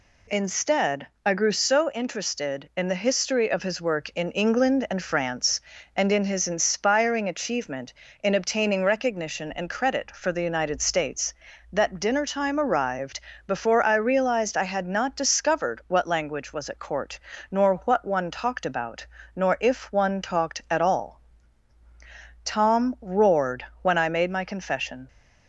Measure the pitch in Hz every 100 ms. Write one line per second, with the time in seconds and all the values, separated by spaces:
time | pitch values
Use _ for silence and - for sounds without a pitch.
0 | _ _ - 202 196 - - 302 165 139
1 | - _ 208 196 214 196 - 269 320 226
2 | 247 220 - - 143 139 - - 185 185
3 | 226 262 - 262 220 180 190 170 170 151
4 | - - 175 - 214 226 262 269 - 190
5 | - 156 127 123 - - - - - -
6 | 196 208 196 190 180 170 - - 202 208
7 | 233 233 202 165 - 240 226 135 123 -
8 | - - 202 202 185 214 214 190 185 220
9 | 254 190 160 - 156 - 175 - 262 -
10 | - - 190 170 175 165 156 143 - 185
11 | 135 127 - - - - - 180 208 180
12 | 202 277 294 277 277 285 285 156 131 127
13 | 135 - - - - 190 226 226 220 214
14 | 220 269 254 233 214 160 185 196 180 202
15 | 262 - 269 - 294 311 123 113 _ 180
16 | - 165 147 147 139 151 143 - - 143
17 | - - - - - 190 196 185 - 247
18 | 196 190 175 - 240 254 151 127 117 107
19 | - - - - 185 180 226 262 - 202
20 | 196 196 - 175 165 - _ 165 175 170
21 | - - _ - _ _ _ _ - -
22 | - - - - - 214 214 233 247 247
23 | 202 190 214 160 131 127 - - 185 175
24 | 160 170 180 190 180 196 - 135 - 127
25 | 131 - _ _